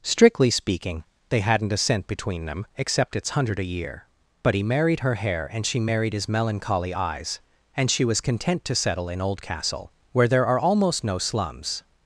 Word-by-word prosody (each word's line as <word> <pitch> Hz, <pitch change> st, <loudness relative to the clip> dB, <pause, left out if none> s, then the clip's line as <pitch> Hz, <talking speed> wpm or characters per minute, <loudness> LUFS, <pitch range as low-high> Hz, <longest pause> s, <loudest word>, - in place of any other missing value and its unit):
Strictly 225 Hz, -, +7 dB
speaking, 90 Hz, -6 st, -2 dB, 0.3 s
they 120 Hz, -4 st, +2 dB
hadn't 110 Hz, 0 st, +2 dB
a -, -, +1 dB
cent 95 Hz, 0 st, +2 dB
between 95 Hz, -5 st, -6 dB
them, 85 Hz, +8 st, -7 dB
except 135 Hz, -1 st, 0 dB
its -, -, -3 dB
hundred 125 Hz, -9 st, -1 dB
a 95 Hz, -, -2 dB
year. 90 Hz, -2 st, -7 dB, 0.4 s
But -, -, +4 dB
he 100 Hz, -, 0 dB
married 155 Hz, +8 st, +2 dB
her 130 Hz, -1 st, +1 dB
hair 90 Hz, -8 st, -3 dB
and 110 Hz, -1 st, -3 dB
she 130 Hz, -, 0 dB
married 110 Hz, -1 st, 0 dB
his 100 Hz, -1 st, -3 dB
melancholy 105 Hz, -5 st, -1 dB
eyes; 90 Hz, -, -4 dB, 0.4 s
and 130 Hz, -3 st, +2 dB
she 130 Hz, -, +3 dB
was 115 Hz, -1 st, +2 dB
content 150 Hz, +8 st, -1 dB
to 130 Hz, -, -2 dB
settle 90 Hz, -5 st, 0 dB
in 90 Hz, +1 st, -6 dB
Oldcastle, 95 Hz, 0 st, -4 dB, 0.2 s
where 120 Hz, -1 st, +5 dB
there 130 Hz, -2 st, +4 dB
are 125 Hz, 0 st, +3 dB
almost 180 Hz, -1 st, +3 dB
no 95 Hz, -5 st, -2 dB
slums. -, -, -3 dB
110 Hz, 190 wpm, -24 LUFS, 95-130 Hz, 0.4 s, Strictly